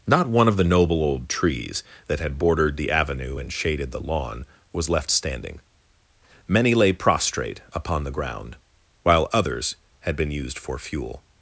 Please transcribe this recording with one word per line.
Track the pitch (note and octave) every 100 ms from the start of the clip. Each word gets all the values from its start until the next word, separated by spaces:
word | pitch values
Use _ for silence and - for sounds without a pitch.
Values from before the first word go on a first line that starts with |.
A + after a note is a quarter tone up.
| -
Not | D3 C#3+
one | A#2 A2+
of | G2+
the |
noble | F2 F2+ F2 E2
old | D2+ C2+ B1+
trees, | - F2 B1+ G1+ - - - -
that | D2
had | D2 C#2
bordered | E2+ D#2+ D#2 C#2+
the | D2+
avenue | D#2 D2 C2+ B1+ C2+
and | -
shaded | - D#2+ D2 C2
the | -
lawn, | C2+ D#2+ B1 A1 B1+ _ _
was | F2 E2+
left | D#2+ -
standing; | - D#2 B1 G1+ - _ _ _ _ _ _ _ - -
many | G#2 B2
lay | A#2 G2+
prostrate | F#2 - D#2+ - - A1+ - -
upon | - - D#2+
the | C#2
ground, | C2+ C2+ G#1+ A1+ A#1+ _ _ _ _
while | F2 E2+ D2+
others | A2+ E2+ A#1+ - - _ _
had | - D2
been | D2+
used | D2 C2 B1+
for | - C2
fuel. | - D2+ A#1 A#1 _ _